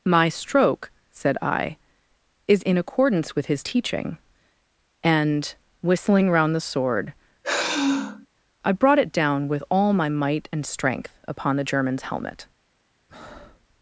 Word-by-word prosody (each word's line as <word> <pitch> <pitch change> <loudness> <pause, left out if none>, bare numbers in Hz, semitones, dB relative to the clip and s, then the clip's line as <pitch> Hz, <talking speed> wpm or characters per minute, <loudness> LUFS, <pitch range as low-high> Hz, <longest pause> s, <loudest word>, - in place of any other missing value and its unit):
'My 165 -3 +5
stroke,' 270 - +1 0.2
said - - -1
I, - - -2 0.7
'is 205 -2 +5
in 185 - +2
accordance 180 - +1
with 145 -2 -2
his 140 -1 -2
teaching;' 245 -1 -3 0.9
and, 150 -2 +1 0.3
whistling 185 +2 +3
round 160 -1 +3
the 160 - -1
sword, 130 -5 -2 1.5
I - - +2
brought 270 +9 +5
it 235 - +1
down 145 -3 0
with 145 -1 -2
all 200 +2 +3
my 160 -6 +2
might 150 0 -2
and 150 -3 -4
strength - - -4
upon 140 -1 -2
the 140 - -1
German's 135 -1 -1
helmet. - - -8
160 Hz, 125 wpm, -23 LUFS, 145-190 Hz, 1.5 s, My